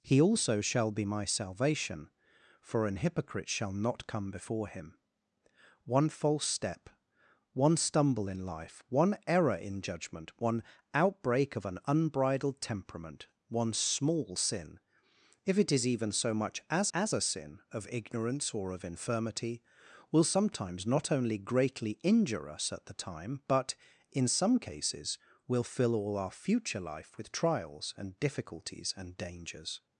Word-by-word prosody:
He 135 +1 +7
also 160 - +5
shall 110 +2 +2
be 105 0 -2
my 105 0 -2
salvation; 95 - 0 0.5
for 110 -2 0
an 95 -1 -3
hypocrite 165 - -3
shall 105 -4 -1
not 105 +5 -2
come 100 -3 -5
before 110 +1 -5
Him.' - - -14 0.9
One 135 +6 +4
false 150 -1 +1
step, - - -2 0.6
one 150 +5 +5
stumble 140 -10 +3
in 95 -1 -6
life, 80 -3 -10
one 165 +10 +4
error 160 - +5
in 100 -1 -8
judgment, 80 -2 -8
one 115 -1 0 0.3
outbreak 140 -9 +3
of 115 -4 -5
an 95 -2 -6
unbridled 140 -2 +2
temperament, 85 - -8 0.2
one 115 -1 0
small 140 - +2
sin, - - -1 0.7
if 190 +1 +2
it 205 -5 +5
is 130 -4 +4
even 115 -4 0
so 110 +3 +2
much 110 -2 -2
as 200 +6 +3
as 215 +1 +1
a - - +1
sin, 75 +1 -1
of 110 -4 -7
ignorance 120 +4 -2
or 95 -3 -4
of 90 +1 -9
infirmity, 115 +5 -3 0.5
will 160 +2 +7
sometimes 110 - +1
not 145 +6 +2
only 120 -7 +1
greatly 120 0 0
injure 205 - +4
us 75 - -2
at - - -10
the - - -14
time, 125 - -8
but, 135 0 +2 0.4
in 130 -3 +2
some 185 - +5
cases, 75 - -3 0.3
will 125 -1 +2
fill 120 -1 +1
all 105 -1 -1
our 95 -2 -3
future 225 +4 -1
life - - -11
with - - -13
trials 150 - -1
and 95 -1 -11
difficulties 135 - -3
and 90 -2 -13
dangers. 85 -2 -8
115 Hz, 150 wpm, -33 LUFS, 100-145 Hz, 0.9 s, He